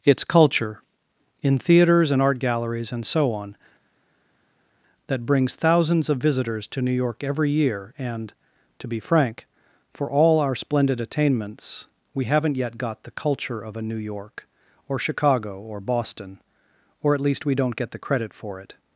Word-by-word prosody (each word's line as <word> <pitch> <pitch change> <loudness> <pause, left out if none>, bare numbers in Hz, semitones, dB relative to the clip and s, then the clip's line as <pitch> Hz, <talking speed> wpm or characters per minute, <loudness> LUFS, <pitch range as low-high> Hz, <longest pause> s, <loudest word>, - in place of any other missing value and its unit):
It's 140 -3 +6
Culture, 130 -10 +4 0.6
in 135 -1 +3
theaters 170 -1 +6
and 135 -1 +3
art 135 -2 +2
galleries 115 -2 -2
and 120 -2 -5
so 145 0 +2
on, 100 -1 -8 1.5
that 130 -3 -3
brings 130 -1 +2
thousands 165 -1 +3
of 150 - +2
visitors 125 -7 -1
to 135 - -6
New 125 0 0
York 125 -1 -2
every 145 +2 0
year 125 -8 0
and, 115 -5 -7 0.5
to - - -10
be 115 -1 -4
frank, 130 0 +1 0.5
for 140 - -5
all 155 +2 +5
our 135 -2 0
splendid 135 0 0
attainments 115 -4 -2 0.3
we 135 -1 -2
haven't 150 +2 +1
yet 120 -3 -4
got 115 -3 -6
the - - -13
Culture 135 -6 -3
of 110 0 -11
a - - -6
New 110 0 -5
York 105 -1 -9 0.4
or 135 -1 -2
Chicago 125 -10 0
or 105 -2 -9
Boston 100 -3 -4 0.6
or 145 0 +3
at 140 - -4
least 140 +1 0
we 140 -2 +1
don't 125 -4 -1
get 125 - -5
the - - -10
credit 120 -6 -2
for 100 -3 -11
it. 95 - -17
130 Hz, 170 wpm, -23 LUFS, 115-145 Hz, 1.5 s, It's